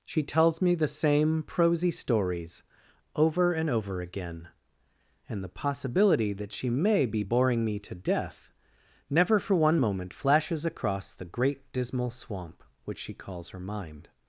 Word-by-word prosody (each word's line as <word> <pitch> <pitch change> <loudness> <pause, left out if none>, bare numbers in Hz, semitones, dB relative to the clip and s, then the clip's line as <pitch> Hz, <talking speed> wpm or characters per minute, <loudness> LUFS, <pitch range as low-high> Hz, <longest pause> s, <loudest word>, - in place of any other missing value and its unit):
She 155 - -1
tells 160 +3 +3
me 180 -1 +4
the 160 -3 +1
same 150 +1 +2
prosy 170 +1 +2
stories 90 - -2 0.5
over 170 +3 +3
and 160 -1 -1
over 100 -7 -2
again, 85 -2 -8 0.8
and 100 -3 -5
the 95 - -8
possibility 140 - +1
that 100 +1 -8
she 125 - -3
may 165 - +3
be 110 -2 -2
boring 120 +2 +2
me 105 -2 -1
to 100 - -10
death 90 - -3 0.6
never 180 +8 +5
for 200 0 0
one 160 -1 +4
moment 95 -7 -1
flashes 155 +3 +2
across 100 -12 -3
the 95 - -10
great 135 +8 -2
dismal 125 -1 -2
swamp 100 -8 -9 0.2
which - - -7
she - - -6
calls 90 -3 -10
her 95 - -12
mind. 90 -6 -8
125 Hz, 155 wpm, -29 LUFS, 100-160 Hz, 0.8 s, never